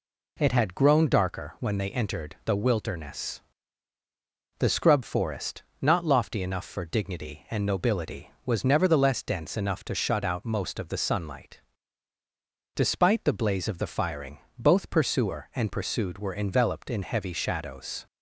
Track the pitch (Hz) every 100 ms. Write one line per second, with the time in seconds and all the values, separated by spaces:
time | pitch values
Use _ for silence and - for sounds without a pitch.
0 | _ _ _ - 143 127 104 - 139 156
1 | 156 113 92 - 76 - 117 101 98 127
2 | 107 92 76 - - 101 120 113 - 85
3 | 73 - - - _ _ _ _ _ _
4 | _ _ _ _ _ _ 117 - 170 143
5 | - 117 85 69 - - _ _ 139 175
6 | 165 131 - 107 92 92 - - 82 113
7 | 92 87 76 73 - 110 101 95 120 98
8 | 80 71 - _ - 117 127 147 180 156
9 | 135 127 - 87 78 - 101 92 - 95
10 | - 110 95 90 117 110 90 - 85 95
11 | - 110 78 71 - - _ _ _ _
12 | _ _ _ _ _ _ _ - 127 -
13 | 180 220 - 104 107 95 98 90 101 -
14 | 87 76 67 76 _ - 127 190 - 165
15 | - - 107 78 - 131 107 - - -
16 | 95 90 98 90 101 123 110 82 - 110
17 | 92 113 95 85 - 85 69 67 - -
18 | - _